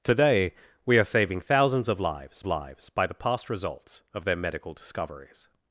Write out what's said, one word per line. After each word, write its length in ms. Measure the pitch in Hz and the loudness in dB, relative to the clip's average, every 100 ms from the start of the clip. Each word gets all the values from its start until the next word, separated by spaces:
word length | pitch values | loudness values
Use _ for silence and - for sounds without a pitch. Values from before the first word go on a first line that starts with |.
Today 520 | - 117 147 110 90 _ - _ | 2 4 4 4 2 _ -20 _
we 140 | - 120 | 2 4
are 60 | |
saving 380 | 101 113 95 90 | 4 2 0 -2
thousands 460 | - 139 139 131 117 | 0 2 4 2 -2
of 120 | 101 | -2
lives 420 | 87 73 67 - 98 | -2 -4 -14 -12 -4
lives 420 | 80 69 67 - | -4 -6 -16 -8
by 180 | - | -2
the 80 | 92 | -2
past 360 | - 120 123 - | -2 -4 -4 -4
results 520 | 107 90 67 - - _ | -6 -6 -8 -18 -20 _
of 100 | 104 | -6
their 140 | 87 87 | -2 -2
medical 360 | 87 78 85 | -2 -6 -12
discoveries. 760 | 76 - - 80 73 67 - - _ _ | -14 -12 -8 -8 -10 -18 -20 -20 _ _